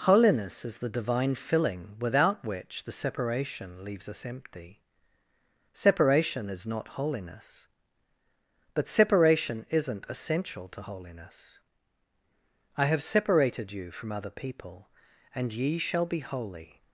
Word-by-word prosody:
Holiness 190 - +5
is 115 -1 -6
the 120 - -5
Divine 120 +4 0
filling 105 - -1
without 140 - +3
which 100 -5 -7
the - - -8
separation 115 -7 -4
leaves 100 0 -9
us 105 - -5
empty. 105 -7 -12 0.9
Separation 135 -6 +4
is 95 +1 -7
not 110 -1 -7
holiness. 135 - -6 1.1
But - - -1
separation 160 - +5
isn't 145 -10 -1
essential 160 - -2
to 100 - -13
holiness.' 90 -4 -13 1.2
I 140 - +4
have 155 0 +2
separated 150 - +2
you 90 -3 -9
from 110 +3 -8
other 105 - -6
people, 100 -8 -12 0.5
and 125 -2 -3
ye 135 +9 -1
shall 170 +1 0
be 170 -1 -3
holy.' 105 - -9
120 Hz, 120 wpm, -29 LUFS, 100-155 Hz, 1.2 s, Holiness